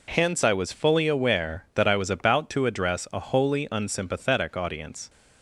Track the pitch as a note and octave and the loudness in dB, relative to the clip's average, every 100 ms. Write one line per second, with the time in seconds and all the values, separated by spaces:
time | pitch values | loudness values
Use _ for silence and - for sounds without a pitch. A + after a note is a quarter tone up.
0 | - - E3+ F3 A#2+ F#2+ F2+ - D3+ D#3+ | -2 0 0 2 2 2 -2 0 2 2
1 | D#3 C#3+ B2+ G2 D#2+ D#2+ - - G#2 G2+ | 2 2 2 2 0 -6 -6 0 2 2
2 | F#2+ F#2 A2 C3+ - C#3 B2+ G2 F2+ F2 | 0 0 4 2 0 -2 0 0 -2 -2
3 | - G2 - C3 C#3 C#3+ D3 A2 G2+ - | -6 -8 0 2 2 0 -2 -4 -4 -6
4 | F#2+ F#2+ - B2 E2 F#2 F2 D#2 D#2 - | -6 -4 0 0 0 -4 -4 -6 -10 -14
5 | - _ _ _ | -18 _ _ _